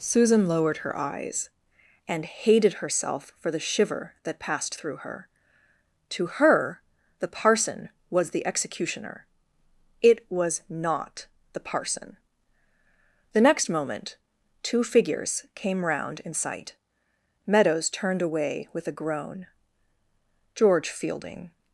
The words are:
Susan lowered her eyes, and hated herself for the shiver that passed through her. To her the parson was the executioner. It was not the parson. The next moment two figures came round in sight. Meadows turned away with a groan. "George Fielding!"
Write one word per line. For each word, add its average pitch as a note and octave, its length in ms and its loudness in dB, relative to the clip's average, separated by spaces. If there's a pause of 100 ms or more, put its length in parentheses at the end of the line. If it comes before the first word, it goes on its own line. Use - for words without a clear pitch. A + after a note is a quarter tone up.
Susan A3+ 440 4
lowered D#3+ 300 0
her - 200 -8
eyes, - 540 -6 (560)
and E3 180 -4
hated G#3+ 500 4
herself - 640 -6
for E3+ 140 -4
the D#3 80 -4
shiver - 540 -2 (100)
that - 160 -8
passed - 380 -6
through - 220 -10
her. - 300 -14 (840)
To F3 160 -4
her E3+ 560 4 (360)
the F3+ 80 -4
parson - 640 2 (220)
was F3 180 0
the - 160 -4
executioner. - 800 -6 (800)
It A#3 260 6
was F3 400 -2
not E3 560 -4 (280)
the - 80 -8
parson. - 560 -6 (1160)
The A3 80 4
next C#4+ 300 6
moment C#3 480 -6 (460)
two A#3+ 200 0
figures - 640 0 (100)
came F#3+ 300 -4
round D3 400 -4
in E3 80 -10
sight. - 420 -8 (720)
Meadows F#3 420 4
turned F#3 320 -4
away D3 520 -4
with E3 160 -6
a D3 80 -10
groan. D#3 500 -6 (1080)
"George F#3 340 4
Fielding!" - 600 -10 (220)